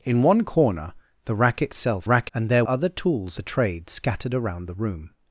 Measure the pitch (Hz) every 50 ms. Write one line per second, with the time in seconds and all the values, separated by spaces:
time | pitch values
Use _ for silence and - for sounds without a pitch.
0 | _ 131 120 120 127 160 202 226 214 - - 165 151 113 92 80 76 87 - -
1 | _ _ _ _ _ - 110 101 120 120 113 - 151 - - - - 123 107 92
2 | - 107 120 127 - - - 120 117 110 123 120 117 - 131 131 160 180 - -
3 | - 185 156 110 95 90 - - 92 - - - 123 101 87 85 82 - - -
4 | - 131 107 - - 127 127 127 117 104 87 87 90 87 87 95 113 107 92 80
5 | 78 85 _ _ _ _